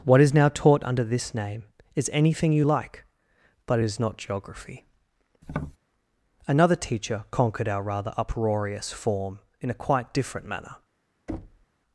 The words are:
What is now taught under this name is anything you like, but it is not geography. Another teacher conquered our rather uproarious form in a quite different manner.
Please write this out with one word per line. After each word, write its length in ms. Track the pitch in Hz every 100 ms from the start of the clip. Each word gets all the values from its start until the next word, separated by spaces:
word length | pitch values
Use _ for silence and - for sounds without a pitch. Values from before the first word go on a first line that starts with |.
What 180 | 127 131
is 120 | 147
now 160 | 151 143
taught 340 | - 151 143
under 200 | - 127
this 320 | 113 120 -
name 300 | 120 104 107 - _ _
is 140 | - 131
anything 400 | 151 156 156 165
you 140 | 151
like, 400 | 147 143 - - _ _ _ _ _ _
but 160 | - 117
it 40 |
is 140 | 113 104
not 180 | 113 104
geography. 720 | - 98 - - - 135 _ _ _ _ _ _ - - - _ _ _ _ _ _ _ -
Another 280 | 143 170
teacher 500 | 175 - 113 - 107 -
conquered 400 | - 120 - 107
our 140 | 101
rather 320 | 101 101 104 -
uproarious 760 | 113 123 110 107 101 101 -
form 500 | - 117 98 98 98 _ _
in 80 | 131
a 100 | -
quite 320 | - 135 117
different 360 | 143 123 - -
manner. 320 | 90 85 - _ _ _ _ - - - _ _ _ _